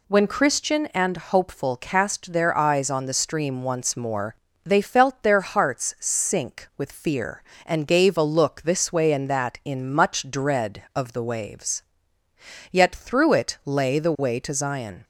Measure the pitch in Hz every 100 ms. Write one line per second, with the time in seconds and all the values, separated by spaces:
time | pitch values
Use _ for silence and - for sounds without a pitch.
0 | _ 202 202 - 285 285 - 302 302 185
1 | 185 170 - 190 180 - 135 123 - 190
2 | 202 - - 170 170 - 151 143 135 135
3 | 131 131 - 160 143 127 127 127 123 -
4 | 120 104 104 - _ _ 160 202 196 247
5 | 269 - 214 202 - 208 156 117 - -
6 | - - - 190 123 - - - 143 -
7 | 170 135 104 - _ - - 160 143 175
8 | 190 170 151 156 147 - 151 190 - 170
9 | 160 139 139 135 123 - - 135 131 147
10 | 190 - 135 135 139 135 110 98 - 143
11 | 123 123 117 113 104 - - - _ _
12 | _ _ _ _ - - - 180 180 -
13 | - 247 320 165 - - - 139 131 143
14 | 165 147 135 120 - 139 143 139 110 92